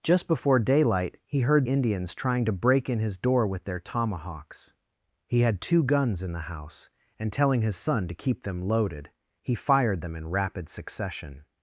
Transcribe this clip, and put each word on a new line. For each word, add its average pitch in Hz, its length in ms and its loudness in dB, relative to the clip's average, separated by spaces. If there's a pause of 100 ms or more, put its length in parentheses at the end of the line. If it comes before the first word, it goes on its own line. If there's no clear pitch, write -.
Just 180 240 2
before 139 300 4
daylight 117 680 2
he 139 160 -2
heard 139 240 4
Indians 117 500 0
trying 123 320 0
to 104 80 2
break 127 360 2
in 120 100 0
his 107 180 -2
door 123 300 2
with 95 180 -4
their 92 140 -4
tomahawks. 87 960 -6 (540)
He 120 140 2
had 113 200 2
two 170 220 2
guns 127 400 0
in 87 100 -4
the 82 80 -6
house, 78 480 -10 (300)
and 110 140 -2
telling 135 300 2
his 110 120 0
son 113 320 0
to 87 80 -6
keep - 280 -2
them 90 180 -4
loaded, 92 480 -2 (320)
he 123 140 -2
fired 117 460 2
them 80 140 -6
in 80 120 -8
rapid 95 420 -4
succession. 78 760 -8 (180)